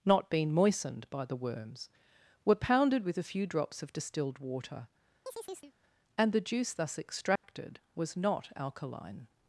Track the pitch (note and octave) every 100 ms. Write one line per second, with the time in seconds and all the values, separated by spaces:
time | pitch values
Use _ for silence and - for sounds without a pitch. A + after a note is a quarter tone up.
0 | F#3+ G3 - D#3+ D3+ D#3 G#3 G3 C#3 A#2+
1 | A#2 C#3 B2+ B2+ B2+ A#2 A2 C3 - _
2 | _ _ _ _ - G#3 - B3+ C#4+ C4
3 | F#3 F3 E3+ F#3+ G3 D#3+ - - D3+ D#3+
4 | - - C#3 C3+ C3+ B2+ - C3 A#2 _
5 | _ _ - A#4 A4 F#4 C#4+ _ _ _
6 | _ - A3 G#3+ - A#3+ A#3+ - D#3 -
7 | - - - G3 - - - - _ -
8 | D#3+ F3+ G3+ F#3 - - C#3 - C3+ -
9 | E2 G2 A#2+ _